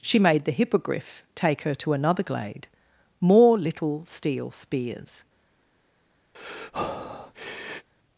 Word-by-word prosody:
She 235 - +4
made 160 -8 +4
the - - 0
Hippogriff 235 +7 -2
take 160 -5 0
her 150 -3 -3
to 150 +3 -2
another 165 +7 0
glade - - -8 0.5
more 220 +5 +8
little 155 -1 -4
steel 60 - -4
spears. 125 - -8
160 Hz, 95 wpm, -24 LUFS, 145-195 Hz, 0.5 s, more